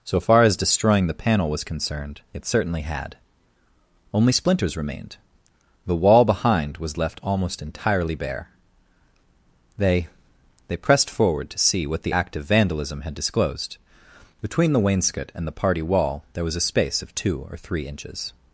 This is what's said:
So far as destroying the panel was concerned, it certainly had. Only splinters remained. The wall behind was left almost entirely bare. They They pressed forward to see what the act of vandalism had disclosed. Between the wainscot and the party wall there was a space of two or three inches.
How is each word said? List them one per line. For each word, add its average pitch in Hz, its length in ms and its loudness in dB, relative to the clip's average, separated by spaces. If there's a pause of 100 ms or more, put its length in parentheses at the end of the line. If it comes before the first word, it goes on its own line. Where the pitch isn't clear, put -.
So - 160 0
far 113 240 6
as 107 140 4
destroying 101 500 2
the 80 60 -2
panel 101 360 0
was 76 140 -2
concerned, 73 580 -8 (120)
it 82 120 -12
certainly 85 360 0
had. 76 360 -8 (960)
Only 117 200 4
splinters 120 460 0
remained. 73 400 -8 (680)
The 90 100 0
wall 104 280 8
behind 92 540 0
was 80 200 -6
left 80 240 -4
almost 95 400 -4
entirely 82 540 -2
bare. 67 340 -8 (1300)
They 90 300 2 (600)
They 90 80 -2
pressed - 340 2
forward 76 400 0
to - 80 -12
see 82 300 0
what 80 160 -4
the 82 100 -2
act 85 280 -2
of 73 100 -6
vandalism 78 560 0
had 73 120 -8
disclosed. - 600 -4 (640)
Between 160 320 0
the 123 80 4
wainscot 98 540 0
and 82 120 -6
the 76 120 -10
party 90 240 0
wall 78 500 0
there 87 120 -4
was 82 120 -4
a - 140 -4
space 80 320 -2
of - 120 -18
two 73 360 -4
or - 60 -12
three 78 300 -6
inches. - 480 -12 (180)